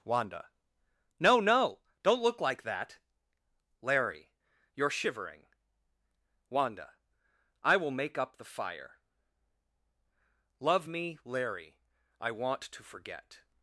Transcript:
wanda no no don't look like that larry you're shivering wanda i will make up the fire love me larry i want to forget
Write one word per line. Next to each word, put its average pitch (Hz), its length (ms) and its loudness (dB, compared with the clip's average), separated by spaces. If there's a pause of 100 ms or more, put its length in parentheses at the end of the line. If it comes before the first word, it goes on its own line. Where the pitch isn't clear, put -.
wanda 113 460 -2 (680)
no 226 200 8
no 214 420 2 (200)
don't 233 220 4
look 233 180 0
like 131 220 -2
that 104 360 -6 (840)
larry 117 480 0 (440)
you're 143 140 0
shivering 95 560 -6 (1040)
wanda 117 440 -2 (680)
i 170 160 6
will 160 140 -2
make 135 260 -4
up 131 200 -4
the 120 60 -16
fire 85 560 -10 (1600)
love 165 300 2
me 170 380 -8
larry 113 540 -6 (420)
i 117 100 -4
want 123 300 -4
to - 220 -16
forget - 600 -16 (200)